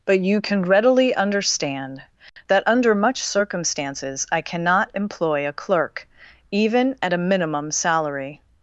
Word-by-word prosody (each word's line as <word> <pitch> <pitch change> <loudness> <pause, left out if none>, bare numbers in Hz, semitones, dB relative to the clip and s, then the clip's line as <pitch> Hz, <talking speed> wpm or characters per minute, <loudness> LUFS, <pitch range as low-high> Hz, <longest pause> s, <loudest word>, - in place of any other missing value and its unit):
But 195 -1 +4
you 200 +3 +1
can 200 -1 -1
readily 250 +7 +4
understand 145 -9 -1 0.5
that 195 0 +3
under 225 0 +4
much 235 +6 0
circumstances 150 -9 -2
I 165 - +1
cannot 175 +5 0
employ 165 -8 -2
a 145 - -6
clerk, - - -3 0.4
even 245 +6 +1
at 180 -1 0
a - - +2
minimum 165 -5 -1
salary. 150 -4 -1
185 Hz, 130 wpm, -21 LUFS, 150-205 Hz, 0.5 s, But